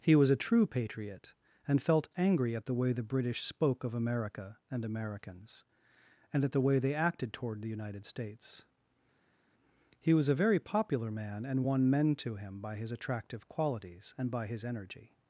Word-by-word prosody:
He 160 -3 +8
was 140 -2 +8
a 135 - +4
true 230 -1 +5
patriot 110 - -6 0.3
and 140 0 +4
felt 160 -2 +3
angry 175 -11 +3
at 110 -2 -6
the 130 - -2
way 125 +1 +2
the 125 0 -2
British 120 +1 -1
spoke 135 -5 0
of 125 -2 -3
America 115 -4 -3
and 125 -3 -3
Americans, 105 -3 -8 0.7
and 140 - +3
at 140 - 0
the 140 - +4
way 135 0 +5
they 135 +2 +1
acted 160 -7 0
toward 115 -4 -6
the 110 - -6
United 105 -2 -8
States. 110 -2 -10 1.3
He 165 - +4
was 150 -3 +5
a 145 +5 +3
very 205 -4 +6
popular 145 - -1
man 105 0 -6
and 130 0 0
won 130 -1 +4
men 150 +2 +4
to 120 -5 -6
him 100 -1 -11
by 110 +1 -7
his 115 +2 -7
attractive 120 -2 -6
qualities 105 - -4
and 125 -1 -2
by 120 -2 -3
his 115 0 -7
energy. 115 -6 -9
120 Hz, 185 wpm, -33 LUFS, 110-140 Hz, 1.3 s, He